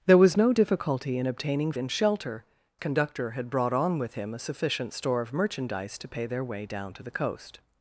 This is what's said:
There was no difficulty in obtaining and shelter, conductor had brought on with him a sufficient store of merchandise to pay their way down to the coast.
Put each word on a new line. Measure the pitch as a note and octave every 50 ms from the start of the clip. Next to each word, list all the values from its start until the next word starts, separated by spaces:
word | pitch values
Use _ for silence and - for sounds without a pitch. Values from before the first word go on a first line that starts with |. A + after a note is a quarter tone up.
| _
There | - F#3
was | F3+ F#3+ F#3 D3+
no | G3+ A3 B3
difficulty | B3 A3+ G#3 - G3 F3 - D#3 C3+ B2+ - C#3+ B2
in | B2+ B2+
obtaining | C3 A#2+ - - C#3+ C#3 C#3+ D3+ D#3+ D3+ B2
and | B2+ B2+
shelter, | - - A3 G#3+ G#3 G3+ - C3+ A2 A2 - _ _ _ _ _ _
conductor | _ - C#3+ C#3 D3 D3+ D3+ _ - B2 A2+
had | A2+ B2+ B2 A#2+
brought | C3+ C3+ B2 B2
on | A#2+ B2+ D#3 F3+ F3 D3+
with | B2 A2+ -
him | - G2+ G#2
a | A2+ A2+
sufficient | - - C#3+ - D#3+ C#3+ - - B2+ G#2 -
store | - - C#3 B2 A#2+
of | A#2 A2+ B2+
merchandise | D#3 G3+ G#3 - - C3 A#2 G#2 F#2+ F#2+ G#2 - -
to | - C3
pay | - A#2+ A#2
their | A2+ B2 B2+ C3
way | B2 G#2+ G2+ G#2
down | G2+ G#2+ G2+ G2 F#2+ -
to | -
the | A#2 A#2+
coast. | - - D3 A#2+ - - - - - - _ _ _ _